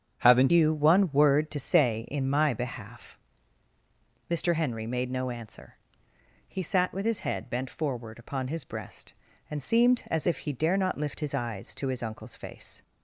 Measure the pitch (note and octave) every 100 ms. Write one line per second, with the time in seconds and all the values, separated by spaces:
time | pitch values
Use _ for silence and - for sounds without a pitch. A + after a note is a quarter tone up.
0 | _ _ B2 A#2+ C3 E3+ D#3 D3+ D3+ F#3+
1 | F#3 C#3 D3 C#3+ D#3 - - E3+ B2+ A2
2 | - C#3+ C3+ C#3 D3+ A#2 B2 - G2+ A#2
3 | - - _ _ _ _ _ _ _ _
4 | _ _ _ E3+ - D#3+ D3 A2+ A2+ B2
5 | B2+ B2+ B2+ A#2+ A2+ - - _ _ _
6 | _ _ _ _ _ - F3+ F#3 F3+ F#3+
7 | G#3 A3 C#3 G2 - B2 C3 - D3+ B2
8 | A#2 A2 - C3+ B2+ D#3+ - A2 G2+ -
9 | - - _ _ _ D3+ - A#3 A#3+ B3+
10 | - D#3+ F3 D#3+ - C3 D#3+ G3 F#3 -
11 | D3 - D3 C3+ A#2+ G2+ - - C3+ B2+
12 | A2+ A2 G#2 - - - - - _ _